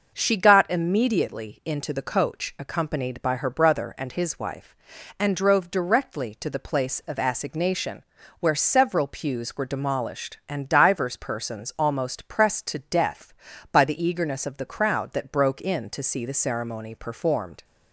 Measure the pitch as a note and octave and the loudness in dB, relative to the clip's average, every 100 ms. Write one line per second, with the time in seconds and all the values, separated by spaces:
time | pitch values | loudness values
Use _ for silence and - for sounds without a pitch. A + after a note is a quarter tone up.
0 | _ - - G#3+ G#3 G3 - F3 E3+ G3+ | _ -6 -2 4 8 8 6 0 2 2
1 | B3 G#3 B2+ A2 A2 A2 - D3 - C#3 | 4 2 0 -4 -10 -8 -6 -4 -4 -6
2 | - G3+ C#3+ - - - C#3+ - D#3 D3 | -2 0 0 -2 -12 -10 -6 -4 -2 -2
3 | B2+ A#2+ B2+ B2+ C#3 - D#3+ D3 G#2+ - | -4 -4 -2 -2 -2 2 2 2 -4 -8
4 | C3 - E3+ - A2 - - _ - - | -6 -4 -4 -4 -8 -8 -18 _ -20 -20
5 | - - G3+ F3+ G3 G3 F3 F#3+ F3 A#3+ | -20 -2 0 2 4 4 2 -4 2 2
6 | - D#3 A#2 G#2+ D3+ - - D3 C3 - | 2 -6 -6 -6 -6 -6 -2 -2 0 -4
7 | - C#3+ C3 B2 C#3 D#3 F3+ F#3 - G2+ | -6 0 0 -2 -6 -2 -2 -2 -6 -8
8 | _ _ - _ E3+ D3 - C4 B3+ F3+ | _ _ -20 _ 0 2 2 4 4 2
9 | C#3+ - D3+ A#2+ A#2 - C3 C3+ C#3 C3+ | -2 -4 -4 -4 -6 -6 -4 -2 -2 -2
10 | A2+ - - - - C#3+ C3+ D3+ E3+ F#3+ | -2 -6 -12 -14 -10 -8 4 6 8 6
11 | B2 - - A2 - G#2+ A2 - D3+ C#3 | -2 -4 -6 -6 -6 -8 -10 -2 0 0
12 | B2+ - - - G#3+ - - C#3+ _ E3+ | -4 -8 -8 2 2 2 -8 -10 _ 0
13 | A#2+ - - _ - - - - C#3 D#3 | 0 -2 -20 _ -20 -20 2 4 4 2
14 | E3+ E3+ D#3+ C3+ D3 B2+ C3 - G#3+ C3+ | -2 0 -4 -2 -6 -8 -10 -2 0 0
15 | G2+ C3+ - C#3+ C3+ C3+ - E3+ G#2+ - | -2 -6 -2 2 2 2 -2 -2 -4 -8
16 | - C3 A#2 C3+ C#3 A#2 A#2 A2+ A2 A2+ | -6 -4 -4 -2 -2 -2 -4 -8 -10 -10
17 | - A#2 E3 C3+ F2+ D2 _ _ _ | -10 -2 0 0 -2 -12 _ _ _